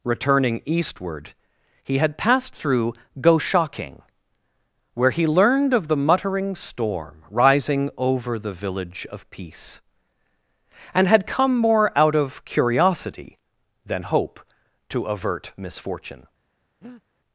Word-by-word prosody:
Returning 125 0 +1
eastward 90 - -5 0.5
he 135 - -1
had 150 +1 0
passed 255 +3 +2
through 120 -5 -1 0.3
Goshocking, 160 - +1 0.9
where 125 +2 +3
he 165 +5 0
learned 240 - +4
of 215 -10 +1
the 155 -1 +1
muttering 195 +6 +1
storm 80 - -7
rising 140 +4 +3
over 125 -2 -1
the 105 -1 -7
Village 95 -1 -7
of - - -14
Peace, 85 -5 -12 1.1
and 185 0 +4
had 215 -1 +5
come 265 -1 +1
more 220 -7 +3
out 155 0 +5
of 145 -2 -2
curiosity 165 +10 0 0.5
than - - -5
hope - - -2 0.5
to - - -3
avert - - -5
misfortune. - - -10
140 Hz, 110 wpm, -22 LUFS, 120-185 Hz, 1.1 s, had